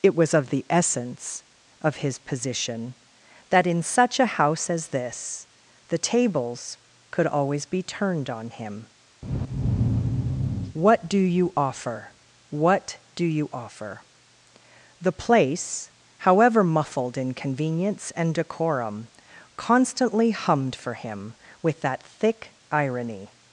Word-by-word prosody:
It 195 - +7
was 165 -2 +3
of 150 -6 +4
the 135 0 -2
essence 145 -8 0 0.4
of 155 -3 0
his 140 -4 -3
position 125 -3 -4 0.6
that 180 -1 +6
in 170 -1 +1
such 245 - +3
a 250 -8 +3
house 155 +4 +2
as 165 -2 -2
this 125 -6 -6 0.4
the 170 - 0
tables 190 - 0 0.3
could - - +2
always 145 0 -1
be 185 +4 -3
turned 180 -7 -3
on 115 -2 -8
him. 110 -1 -12 1.9
"What 180 +2 +5
do 200 +3 +2
you 180 -2 +2
offer, 140 -2 -3 0.4
what 165 +7 +2 0.2
do 175 - -2
you 155 -3 -1
offer?" 105 -4 -11 1.0
the 185 +1 +1
place, 180 - +2 0.3
however 220 +4 +7
muffled 150 -7 0
in 130 -1 -3
convenience 160 +9 -3
and 165 -1 0
decorum, 140 -10 -3 0.5
constantly 240 -2 +3
hummed 140 - 0
for 125 -1 -8
him 110 -1 -11 0.3
with 160 -2 -1
that 140 -4 -2
thick 225 +1 -3 0.2
irony. 125 -8 -2
155 Hz, 120 wpm, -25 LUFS, 125-180 Hz, 1.9 s, It